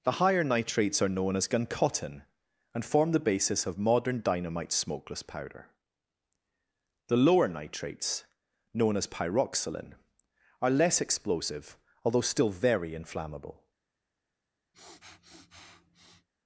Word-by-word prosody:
The 125 - +1
higher 185 +1 +4
nitrates 115 -6 +1
are 100 - +3
known 95 0 -1
as 95 0 +1
guncotton 115 - -2 0.5
and 115 - -5
form 150 +8 +2
the 160 - +3
basis 100 -7 +1
of - - -6
modern 120 +3 +1
dynamite 85 -4 -3
smokeless - - -2
powder. - - -13 1.4
The 120 - +2
lower 175 +8 +6
nitrates, 75 -4 -5 0.5
known 110 -2 +2
as 95 - 0
pyroxylin, - - -2 0.7
are 125 - +2
less 165 +5 +4
explosive, 75 -1 -2 0.3
although 120 +1 +2
still 110 - +2
very 95 -4 0
inflammable. 80 -2 -11
110 Hz, 105 wpm, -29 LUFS, 90-125 Hz, 1.4 s, lower